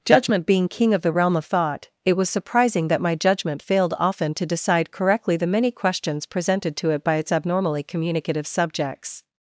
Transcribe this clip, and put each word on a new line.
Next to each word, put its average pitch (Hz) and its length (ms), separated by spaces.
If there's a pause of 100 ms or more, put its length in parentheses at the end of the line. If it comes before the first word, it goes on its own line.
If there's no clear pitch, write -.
Judgment 226 440
being 185 200
King 226 280
of 170 80
the 170 80
Realm 175 240
of 156 100
Thought, 160 460 (160)
it 185 80
was 185 160
surprising 214 580
that 165 140
my 170 140
judgment 175 460
failed 185 380
often 165 380
to 175 100
decide 165 460
correctly 190 460
the 170 100
many 226 240
questions 165 560
presented 180 500
to 165 140
it 151 120
by 160 120
its 156 160
abnormally 170 500
communicative 160 640
subjects. - 760 (180)